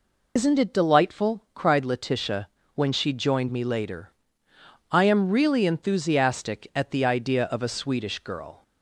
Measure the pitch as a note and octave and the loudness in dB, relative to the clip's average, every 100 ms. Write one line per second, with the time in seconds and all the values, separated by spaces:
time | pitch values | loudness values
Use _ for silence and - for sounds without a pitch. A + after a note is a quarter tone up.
0 | _ _ _ A#3+ C4+ C#4+ G#3+ G3 E3 D3+ | _ _ _ -2 2 2 2 0 6 6
1 | F#3 - G#3 A3 _ - E3+ D3 C3 B2 | 4 -2 -4 -4 _ -2 2 2 0 -4
2 | - C3 - G2+ G#2 _ _ - C#3+ C3 | -2 -4 -2 -6 -6 _ _ -2 -2 0
3 | D3+ B2+ C#3+ C3+ B2+ B2 A#2+ A2+ G#2 F2 | -2 -2 0 0 -2 -4 -2 -4 -4 -10
4 | F2+ _ _ _ _ _ - _ _ E3+ | -16 _ _ _ _ _ -20 _ _ 2
5 | G3+ G#3 F#3+ A3 D4+ C4+ F#3 E3 G3 G3 | 4 4 2 2 2 2 0 0 -2 -2
6 | D#3 D3 C3 - - G#2 - C#3 C3+ C#3 | 0 2 2 0 -8 -8 -6 -6 -4 -2
7 | B2+ B2 A#2+ B2+ B2 A#2 A#2+ - C#3 B2+ | 0 0 0 -2 -2 -4 -6 -6 -4 -4
8 | G#2 - - F2 D2 - _ _ | -4 -10 -10 -10 -12 -18 _ _